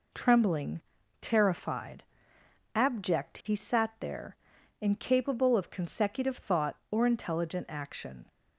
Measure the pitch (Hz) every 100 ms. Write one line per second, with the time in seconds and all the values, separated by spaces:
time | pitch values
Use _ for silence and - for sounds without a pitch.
0 | _ - - 240 214 156 143 160 _ _
1 | _ _ - 220 202 175 - 123 120 127
2 | _ _ _ _ _ _ _ 214 262 240
3 | 190 156 - - - 208 - 233 220 _
4 | 147 135 - - _ _ _ _ 208 202
5 | - 254 247 240 254 233 - - 170 -
6 | 202 - 254 254 - 175 147 - _ 220
7 | 240 233 - 165 170 180 - 151 139 -
8 | 127 131 - _ _